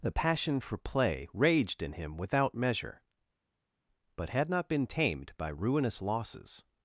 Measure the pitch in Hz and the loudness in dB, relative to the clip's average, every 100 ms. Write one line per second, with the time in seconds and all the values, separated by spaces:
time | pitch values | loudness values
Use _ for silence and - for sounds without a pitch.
0 | - - 160 160 - 139 - 107 - 135 | 0 2 2 2 2 0 -2 -6 -2 2
1 | 127 67 69 95 151 160 104 - 76 76 | 2 2 -6 2 4 6 2 -2 -6 -4
2 | 78 80 92 139 139 117 127 117 110 - | -6 -6 0 2 2 2 0 0 -6 -14
3 | _ _ _ _ _ _ _ _ _ _ | _ _ _ _ _ _ _ _ _ _
4 | _ - 82 127 151 180 - 151 127 - | _ -8 -2 0 0 0 0 0 0 2
5 | 139 71 69 - 78 73 107 147 127 - | 0 0 -8 -6 -6 -2 0 2 2 0
6 | 95 110 110 - - - _ _ | -2 -2 -4 -10 -12 -14 _ _